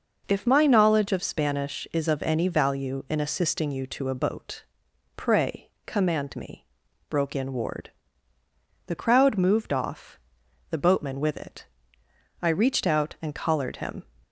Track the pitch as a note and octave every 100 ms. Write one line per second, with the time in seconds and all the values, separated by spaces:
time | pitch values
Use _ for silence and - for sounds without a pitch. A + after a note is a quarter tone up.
0 | _ _ - G3 - C#4 D4+ A#3 G#3+ G#3+
1 | G3+ F#3 - - D3 C#3+ C#3+ - - E3
2 | D#3 D3+ - D#3 F3+ D#3+ C#3 C#3 C3+ C3+
3 | - D3+ D3 - F3+ - D3+ C3+ C3 -
4 | C3 C3 - - - - _ _ _ _
5 | _ - - G3+ C#3 - _ _ - G#3
6 | F#3 D#3+ C#3+ - - - _ _ _ _
7 | _ D3 C#3+ C#3 C3+ B2+ A2+ - - _
8 | _ _ _ _ _ _ _ _ - E3+
9 | - B3 C4+ G3 F3+ G#3+ - C3+ - D3+
10 | - - _ _ _ _ _ D3 E3+ F#3
11 | C#3 C3+ D3+ - - - - _ _ _
12 | _ _ _ _ E3+ E3 B3 - - D3+
13 | D3 - D#3 - - D#3 C3 - - -
14 | - _ _